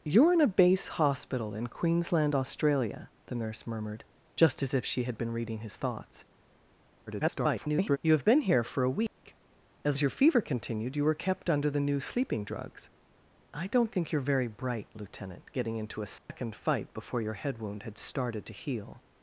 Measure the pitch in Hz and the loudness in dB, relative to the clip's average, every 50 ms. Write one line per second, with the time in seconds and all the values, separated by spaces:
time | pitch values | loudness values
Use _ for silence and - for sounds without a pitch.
0 | _ 156 147 214 294 349 359 339 311 220 - - 180 180 190 185 - - - - | _ 6 6 6 8 8 6 6 4 4 6 6 6 6 6 4 0 -6 0 2
1 | 156 143 135 - - - - 120 113 107 107 107 120 120 - - - 165 170 170 | 2 2 2 0 -4 -4 -4 -2 -2 -2 -4 -4 -6 -6 -4 0 2 2 2 2
2 | 170 - 180 160 151 147 143 135 131 - - - - 151 147 139 123 104 - - | 2 2 2 2 4 4 2 0 0 -2 -4 0 2 2 4 2 0 0 -2 -8
3 | 104 - _ _ _ - 123 120 113 110 113 - - 117 117 110 107 107 107 107 | -12 -16 _ _ _ -6 -4 -4 -4 -4 -6 -8 -8 -6 -6 -4 -4 -6 -8 -10
4 | - _ _ _ _ _ _ - 165 156 - - 143 127 - 127 - - - 131 | -12 _ _ _ _ _ _ 4 4 4 4 -2 -2 0 0 -2 -2 -2 -4 -2
5 | 120 127 117 - 117 117 117 117 117 110 113 107 107 107 - - - 127 117 107 | -4 -4 -4 -4 -4 -4 -2 -4 -4 -4 -6 -6 -6 -8 -8 -4 -4 -4 -4 -6
6 | 104 _ - - - _ _ _ _ _ _ _ _ _ _ _ _ _ _ _ | -12 _ -18 -20 -20 _ _ _ _ _ _ _ _ _ _ _ _ _ _ _
7 | _ 220 104 196 - 165 - - 131 151 127 107 - 151 151 151 196 147 143 - | _ -8 -4 -2 -2 -2 -2 0 0 0 0 0 -2 -2 0 0 2 0 0 0
8 | - 160 156 147 - 208 247 302 254 196 156 120 117 - - 139 127 131 135 180 | 4 4 4 4 6 4 4 4 4 4 2 2 2 0 -2 0 0 0 0 0
9 | - - _ _ _ - - _ _ _ _ _ _ _ _ _ _ 147 139 131 | -2 -4 _ _ _ -20 -20 _ _ _ _ _ _ _ _ _ _ 0 2 2
10 | 143 135 - - 262 320 - 156 - - 139 117 - - 117 107 110 127 135 147 | 0 0 2 4 4 6 6 4 2 2 -2 -2 -2 -2 -4 -2 -2 -2 -2 0
11 | 143 156 151 - - 185 185 - - - 156 143 143 147 139 143 143 143 143 139 | 2 2 0 0 0 -2 -2 0 0 0 0 2 2 0 0 2 0 2 0 0
12 | - - - 240 262 - - 110 104 - 107 - - - _ - - - _ _ | -2 -2 -2 -2 -2 0 -2 -4 -2 -4 -6 -6 -8 -10 _ -16 -20 -20 _ _
13 | _ _ _ _ _ _ _ _ _ _ - 147 170 196 - 247 233 214 - 185 | _ _ _ _ _ _ _ _ _ _ -8 -8 -6 0 2 2 2 2 0 -2
14 | 165 - - 147 131 139 139 131 127 117 107 - 127 127 120 113 - _ _ 104 | -2 0 -2 -2 0 0 0 0 0 -2 -4 -4 -4 -4 -4 -4 -6 _ _ -12
15 | 104 98 - - 104 95 87 - - - - 131 117 113 113 113 110 107 - 110 | -10 -10 -8 -10 -8 -10 -10 -12 -16 -8 -6 -4 -4 -2 -4 -4 -6 -6 -6 -6
16 | 104 - - - _ - - - 131 113 104 - - 160 143 113 - - _ 113 | -6 -6 -8 -12 _ -14 -10 -8 -8 -8 -8 -4 -2 -2 -2 -2 -4 -8 _ -12
17 | - - - 120 110 107 110 - - 143 127 113 113 101 104 107 - 110 104 - | -8 -4 -4 -2 -2 -4 -6 -4 -6 -6 -6 -4 -6 -6 -6 -8 -8 -10 -8 -8
18 | - - - 143 127 120 107 107 - - - - - 151 127 110 101 107 - - | -8 -4 -4 -2 -2 -2 -4 -6 -8 -8 -14 -8 -6 -4 -4 -4 -6 -10 -16 -18
19 | _ _ _ _ | _ _ _ _